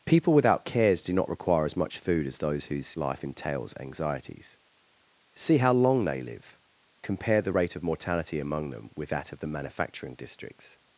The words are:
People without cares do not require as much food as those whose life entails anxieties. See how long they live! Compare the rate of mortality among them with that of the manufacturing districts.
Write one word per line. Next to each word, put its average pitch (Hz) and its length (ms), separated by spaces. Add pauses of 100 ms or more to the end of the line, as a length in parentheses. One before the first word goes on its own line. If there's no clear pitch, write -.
People 165 280
without 123 320
cares 107 380
do 92 100
not 92 160
require 85 360
as 73 120
much - 220
food 82 280
as 65 100
those 76 280
whose 71 320
life 69 260
entails 69 560
anxieties. 67 800 (760)
See - 240
how 127 160
long 127 320
they 69 160
live! 58 360 (460)
Compare 107 380
the 95 120
rate 90 260
of 80 60
mortality 82 580
among 73 300
them 55 260
with 76 140
that 71 220
of - 80
the 82 60
manufacturing 69 680
districts. - 640 (180)